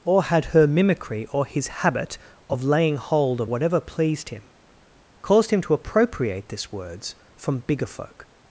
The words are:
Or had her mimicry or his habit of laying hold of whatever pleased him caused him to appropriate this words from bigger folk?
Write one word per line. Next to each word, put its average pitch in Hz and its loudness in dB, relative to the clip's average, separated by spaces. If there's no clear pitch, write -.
Or 180 4
had 160 2
her 160 6
mimicry 147 0
or 139 -2
his - -4
habit - -2
of 127 -2
laying 147 2
hold 131 0
of 113 -4
whatever 147 0
pleased 160 -4
him - -16
caused 220 4
him 202 2
to - 0
appropriate 127 -2
this - -10
words 92 -12
from 135 -4
bigger 131 -2
folk? - -16